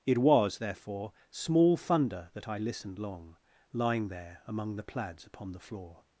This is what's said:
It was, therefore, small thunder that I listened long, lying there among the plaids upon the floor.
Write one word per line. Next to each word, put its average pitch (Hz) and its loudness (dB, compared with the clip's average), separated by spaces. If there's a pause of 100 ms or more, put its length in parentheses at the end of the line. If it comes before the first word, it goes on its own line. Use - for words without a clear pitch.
It 127 4
was, 120 6
therefore, 101 -8 (160)
small 165 4
thunder 107 0
that 104 -10
I 107 -6
listened 104 -6
long, 87 -10 (340)
lying 117 0
there 87 -12
among 107 -4
the 104 -8
plaids 92 -8
upon - -12
the 87 -12
floor. 87 -14 (160)